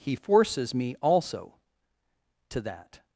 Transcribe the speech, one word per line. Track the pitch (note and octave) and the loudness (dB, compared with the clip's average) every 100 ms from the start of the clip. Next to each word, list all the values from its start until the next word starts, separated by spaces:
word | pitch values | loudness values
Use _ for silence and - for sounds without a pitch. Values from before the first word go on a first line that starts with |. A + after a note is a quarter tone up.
He | - | -6
forces | C3 - G#3 G#3+ - A#2+ | -8 4 4 4 0 -4
me | B2+ B2 B2+ | -4 -4 -2
also | D3+ F3 - G2 F2+ _ _ _ _ _ _ _ _ _ _ | 2 2 0 -10 -12 _ _ _ _ _ _ _ _ _ _
to | C3 | -8
that. | G#2+ F2 F2 - _ | -6 -12 -18 -20 _